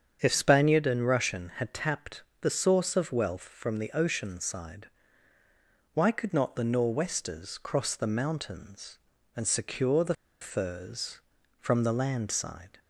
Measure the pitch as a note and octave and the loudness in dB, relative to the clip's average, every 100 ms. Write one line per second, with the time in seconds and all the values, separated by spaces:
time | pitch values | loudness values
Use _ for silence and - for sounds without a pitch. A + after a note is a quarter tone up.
0 | _ _ C3+ - - C#3+ D3+ D#3 C#3+ B2 | _ _ 0 2 6 8 8 4 4 2
1 | A#2+ B2+ - F#2+ F2 - A#2+ - D#3 C#3+ | 2 2 0 -6 -10 -6 -8 -4 -4 -4
2 | - - - _ - - F#3+ F#3 F3+ F#3+ | -8 -18 -20 _ -2 2 4 4 4 0
3 | D#3+ B2 G2 F2+ - - B2 A2 A2 D3 | 0 0 0 -2 -12 -6 -4 -2 -2 0
4 | E3 - G#2 F2+ - F#2+ E2 F#2 - _ | 0 0 -6 -8 -8 -8 -10 -14 -20 _
5 | _ _ _ _ _ _ _ _ _ - | _ _ _ _ _ _ _ _ _ 2
6 | F#3+ A3+ G3+ D3+ B2+ - A#2 B2 A#2+ A2+ | 2 2 0 2 0 0 0 2 2 0
7 | F3+ - - D#2+ F#2 - - C#3+ - - | -2 -4 -6 -8 -10 -12 -2 -2 -2 -4
8 | A2 A2 C#3+ D#3+ - E2+ - G2 - - | -2 0 -2 -4 -6 -10 -12 -16 -18 -20
9 | _ _ _ - A2 - - - B2+ D3 | _ _ _ -6 -2 -2 -4 -2 2 2
10 | E3+ E3+ _ _ - A2 F#2 F2+ F#2 A#2 | 2 -4 _ _ -6 -4 -4 -6 -10 -8
11 | - - _ _ _ _ - A#2+ A#2 A#2 | -8 -10 _ _ _ _ 0 2 4 2
12 | C3+ C3 G#2+ - - D#2 F2 - | 0 -2 -2 -4 -6 -12 -18 -20